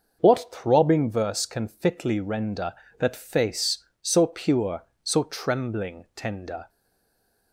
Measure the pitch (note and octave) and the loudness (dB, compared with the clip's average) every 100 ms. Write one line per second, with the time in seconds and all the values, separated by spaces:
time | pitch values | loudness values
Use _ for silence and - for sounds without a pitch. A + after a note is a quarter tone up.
0 | _ _ F#3 A#3+ - - A#2 C3+ D#3 D#3+ | _ _ 6 6 0 -8 4 4 6 4
1 | B2+ A2+ G#2 G2 - B2 A2 _ C3+ - | 2 0 -2 -4 -6 -6 -8 _ -2 -2
2 | B2 G#2+ G2 G#2+ A2 G2 F2 - - _ | -2 -2 -2 -4 -4 -4 -8 -10 -20 _
3 | B2 - - C#3+ A2 - - - _ _ | -4 -4 -4 0 0 -2 -4 -4 _ _
4 | - F3 E3 - - C3 G2+ E2+ _ _ | 0 2 2 0 0 2 0 -6 _ _
5 | - D#3 C#3+ - - B2+ B2 A2 F#2+ E2+ | -2 -2 -2 -6 -4 -4 -4 -6 -6 -10
6 | - - A2+ G2 F2+ E2+ E2 _ _ _ | -20 -10 -8 -8 -10 -12 -14 _ _ _
7 | _ _ _ _ _ | _ _ _ _ _